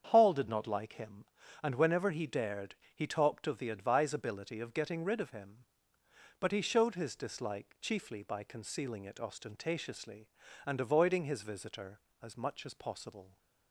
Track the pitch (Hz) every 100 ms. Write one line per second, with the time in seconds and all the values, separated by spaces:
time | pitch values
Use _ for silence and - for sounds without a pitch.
0 | - 226 214 143 110 110 110 104 110 -
1 | 107 101 - _ - - 151 123 160 170
2 | 196 156 147 139 107 101 101 - _ _
3 | 151 - 151 - - 123 120 104 101 127
4 | 151 139 120 101 101 110 117 156 151 165
5 | 170 226 - 107 98 110 - _ _ _
6 | _ - - _ 180 208 - 233 233 180
7 | 143 - 117 - 113 101 - _ - 220
8 | - 104 101 104 104 117 104 - 135 107
9 | 98 - 117 - 113 107 160 165 - 113
10 | - 107 110 _ - - - 131 117 151
11 | 175 180 143 127 101 101 110 - 95 104
12 | _ _ 113 120 135 - 135 - - 101
13 | - 104 95 92 _ _ _